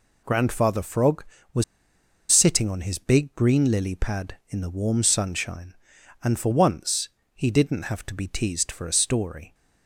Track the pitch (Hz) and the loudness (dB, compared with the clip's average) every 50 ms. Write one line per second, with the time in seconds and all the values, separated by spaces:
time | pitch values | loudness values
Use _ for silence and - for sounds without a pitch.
0 | _ _ _ _ _ - 113 113 123 117 - - 117 110 101 107 95 - - 117 | _ _ _ _ _ -2 0 2 2 0 2 2 0 2 2 -2 -6 -4 0 2
1 | 120 143 156 - - - - - _ _ _ 123 120 _ _ _ _ _ _ _ | 4 4 2 0 -10 -20 -20 -20 _ _ _ -2 -2 _ _ _ _ _ _ _
2 | _ _ _ _ _ - - - - 170 - - 113 104 95 90 80 101 92 - | _ _ _ _ _ 2 2 4 4 4 4 2 -2 0 -2 -4 -6 -6 -8 -6
3 | _ - 127 143 147 139 _ - 120 120 131 143 143 131 110 98 95 95 92 - | _ 4 4 4 4 0 _ 2 2 4 4 4 4 4 2 0 0 -4 -2 -2
4 | - - 104 98 92 - - _ _ _ - 101 90 87 87 95 104 110 113 117 | -2 -2 -2 -6 -6 -10 -14 _ _ _ -6 -6 -6 -6 -6 -2 -2 0 2 2
5 | 117 - - - 101 95 87 - - - 87 87 87 90 - - _ _ _ - | 2 2 2 2 0 -4 -4 -6 -6 -8 -10 -12 -14 -16 -20 -20 _ _ _ -20
6 | - - - _ - 120 117 - - 117 117 143 185 143 87 69 - - - - | -20 -20 -20 _ -2 -2 0 0 0 0 4 4 4 4 2 -2 -6 -6 -4 -4
7 | - - _ _ _ _ _ - - 123 104 139 143 - 143 95 - - 110 - | -6 -8 _ _ _ _ _ -4 -2 2 2 2 2 2 -2 -6 -4 -6 -8 -8
8 | - - 101 92 98 92 - - 120 101 87 85 - - - - 90 82 - - | -8 -10 -8 -8 -8 -6 -4 -2 -2 -2 -2 -4 -6 -6 -6 -12 -8 -2 0 -2
9 | - - 131 117 101 85 80 78 - - _ _ _ _ _ _ _ | 0 0 0 -2 -2 -4 -8 -14 -18 -20 _ _ _ _ _ _ _